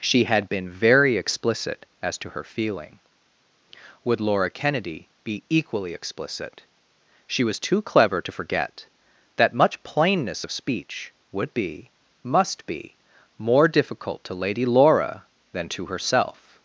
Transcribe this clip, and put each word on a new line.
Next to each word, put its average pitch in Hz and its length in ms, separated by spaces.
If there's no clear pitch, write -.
She 123 220
had 107 260
been 92 200
very 117 460
explicit - 720
as 90 160
to - 140
her 73 120
feeling. 101 540
Would 117 160
Laura 101 300
Kennedy 98 580
be 104 240
equally 107 460
explicit? - 720
She - 160
was 110 160
too 208 240
clever 101 360
to - 140
forget - 560
that 113 180
much 147 280
plainness 156 640
of - 80
speech - 600
would 101 220
be, 92 380
must 160 440
be - 320
more 131 320
difficult - 560
to - 80
Lady 104 320
Laura 123 580
than 87 160
to 90 160
herself. - 680